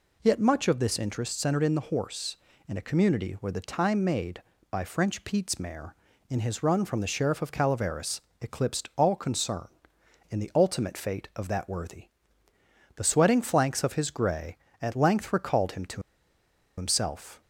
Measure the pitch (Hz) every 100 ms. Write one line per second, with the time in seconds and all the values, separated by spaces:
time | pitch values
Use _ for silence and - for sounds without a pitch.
0 | _ _ 220 - 220 277 - 131 120 -
1 | 107 110 120 - 147 147 151 156 - 143
2 | - - - - _ _ - 95 - 156
3 | 202 123 92 95 101 92 - - 185 214
4 | 185 131 87 90 _ _ _ 95 90 -
5 | 196 - - 202 185 - 87 80 76 _
6 | _ _ _ 123 117 110 151 185 - 117
7 | 101 - 143 156 151 - 139 131 98 76
8 | - - _ _ 120 - 127 - - -
9 | 190 196 - 120 - 90 - _ _ _
10 | _ _ _ 107 104 151 185 - 98 -
11 | 104 98 - - 92 98 - 92 82 -
12 | - _ _ _ _ _ _ _ _ -
13 | - 151 175 247 - 160 135 - 135 -
14 | 147 - 107 80 80 - _ _ 117 131
15 | 156 208 - 196 - 117 92 - 90 -
16 | - _ _ _ _ _ _ - 90 -
17 | 92 73 - -